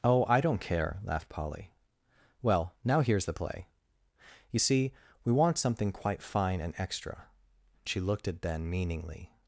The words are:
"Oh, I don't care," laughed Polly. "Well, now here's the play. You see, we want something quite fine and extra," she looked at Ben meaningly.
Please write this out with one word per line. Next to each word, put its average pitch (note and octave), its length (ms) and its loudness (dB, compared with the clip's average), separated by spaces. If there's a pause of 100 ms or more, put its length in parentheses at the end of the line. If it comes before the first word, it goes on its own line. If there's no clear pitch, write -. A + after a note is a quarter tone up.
"Oh, B2 240 6
I B2 140 6
don't C#3+ 200 2
care," E2+ 420 -2
laughed D#2+ 260 -4
Polly. D2+ 440 -8 (680)
"Well, F2+ 320 2 (100)
now C3+ 180 4
here's A2+ 240 2
the - 80 -4
play. - 340 -8 (840)
You A#2 80 0
see, C3 360 2 (300)
we A#2+ 80 2
want D#3+ 260 4
something A2 340 0
quite - 300 -4
fine F#2 380 0
and E2 180 -4
extra," - 480 -8 (640)
she - 120 -2
looked G2 260 -2
at E2+ 140 -4
Ben D#2+ 300 -2
meaningly. E2+ 640 -4 (140)